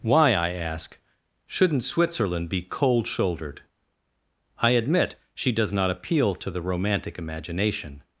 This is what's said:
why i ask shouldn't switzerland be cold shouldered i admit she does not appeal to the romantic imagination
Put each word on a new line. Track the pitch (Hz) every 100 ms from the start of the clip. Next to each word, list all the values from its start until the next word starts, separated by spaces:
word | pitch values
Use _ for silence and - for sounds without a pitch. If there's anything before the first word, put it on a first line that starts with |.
why | 110 147 147
i | 92 85
ask | 90 82 82 - - _ _ _ _
shouldn't | _ - 185 143
switzerland | - - 170 - 98 87 85
be | 92
cold | - - 135 120
shouldered | - - 95 82 76 - _ _ _ _ _ _ _ _ _ -
i | 120
admit | 123 117 175 117 - _
she | - 131
does | 110 101
not | 98 95
appeal | 90 - 160 113
to | 90 -
the | 87
romantic | 85 90 98 98 - 80
imagination | 80 80 78 87 107 101 80 71 _ _